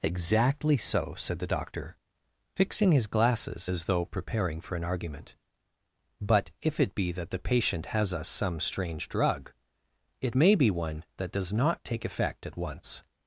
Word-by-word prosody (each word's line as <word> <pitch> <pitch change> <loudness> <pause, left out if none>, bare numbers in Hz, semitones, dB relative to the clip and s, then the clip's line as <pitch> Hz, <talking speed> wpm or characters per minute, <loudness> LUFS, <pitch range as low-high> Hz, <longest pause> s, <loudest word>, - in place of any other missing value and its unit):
"Exactly 115 - +2
so!" - - +2
said - - 0
the - - -5
Doctor, - - -5 0.6
fixing 190 0 +5
his 135 -8 +4
glasses 110 -5 +1
as 90 -2 -2
though 90 -3 +1
preparing 90 -3 -4
for 90 - -6
an 85 - -5
argument. 85 -4 -6 0.9
"But 100 -5 +2
if 155 -1 -1
it 95 - +1
be 95 -3 -1
that 85 -1 -7
the 95 - -3
patient 115 -8 0
has 105 -6 0
us 80 0 -2
some 90 -5 +1
strange 80 -1 -1
drug, - - -1 0.7
it 130 0 -1
may 165 +11 +7
be 130 - +4
one 80 -2 -5
that 95 -1 -5
does 100 -1 -3
not 140 +10 +1
take 115 -1 -4
effect - - -3
at - - -12
once. - - -3
95 Hz, 165 wpm, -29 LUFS, 85-120 Hz, 0.9 s, may